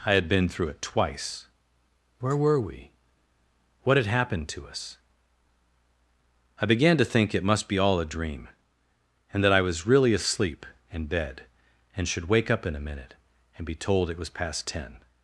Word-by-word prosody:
I 105 - +4
had 95 -4 +4
been 90 0 +3
through 90 - -3
it - - -15
twice. - - -3 0.7
Where 130 +2 -1
were 150 0 +3
we? 75 - -9 0.9
What 135 +2 +5
had 130 -6 +3
happened 125 -9 -1
to - - -9
us? - - -10 1.6
I - - +1
began 145 +10 +6
to 120 - +5
think 110 -3 +2
it 100 -4 0
must 110 +2 +2
be 100 - -1
all 95 -1 +3
a 85 - -2
dream, 80 -5 -8 0.9
and 100 0 0
that 100 -1 +7
I 95 - +7
was 90 +1 -3
really 130 -2 +6
asleep 100 - -1 0.3
in 80 -2 -7
bed, 75 -3 -5 0.5
and 90 -2 -3
should 85 0 -3
wake 115 +1 +3
up 115 -4 0
in 90 -5 -4
a - - -10
minute, 70 -3 -12 0.4
and 85 - -10
be 80 - -7
told 95 -3 0
it 85 - -7
was 85 -3 -8
past - - -5
ten. - - -8
95 Hz, 180 wpm, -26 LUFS, 85-115 Hz, 1.6 s, that